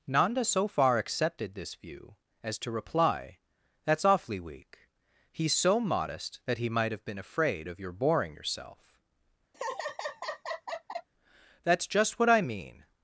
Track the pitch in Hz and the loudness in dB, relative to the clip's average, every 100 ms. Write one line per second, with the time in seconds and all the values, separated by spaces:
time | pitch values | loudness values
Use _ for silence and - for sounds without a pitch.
0 | - 135 185 247 240 190 202 - 135 120 | 2 4 4 2 2 2 0 4 6 4
1 | - - 160 - 101 98 82 - 85 73 | 0 0 0 0 -8 -6 -10 -10 -12 -14
2 | - 104 _ _ 113 110 - 113 - 160 | -16 -20 _ _ -8 -6 -4 -4 -2 2
3 | 165 78 65 - _ _ _ _ - 156 | 2 2 -8 -18 _ _ _ _ 0 2
4 | 196 196 - 98 82 69 - - _ _ | 4 4 0 -6 -6 -14 -18 -20 _ _
5 | _ _ _ - 160 - 180 220 214 104 | _ _ _ -4 0 2 4 4 2 0
6 | 78 78 - - - 113 117 113 110 110 | -2 -6 -10 -10 -4 -2 0 0 0 -2
7 | - 98 - - 156 90 80 85 95 92 | -8 -10 -8 0 0 0 -8 -8 -10 -2
8 | 135 160 87 76 - - - - _ _ | 0 2 -2 -6 -8 -8 -10 -16 _ _
9 | _ _ _ _ _ _ - - 587 - | _ _ _ _ _ _ -8 -6 -8 -8
10 | 622 - - - 587 640 - 659 _ 698 | -10 -8 -10 -8 -8 -8 -6 -10 _ -12
11 | _ _ _ _ - _ 170 175 - 196 | _ _ _ _ -20 _ 0 0 2 2
12 | 214 - 233 226 147 104 69 58 _ _ | 2 2 4 6 4 -6 -10 -18 _ _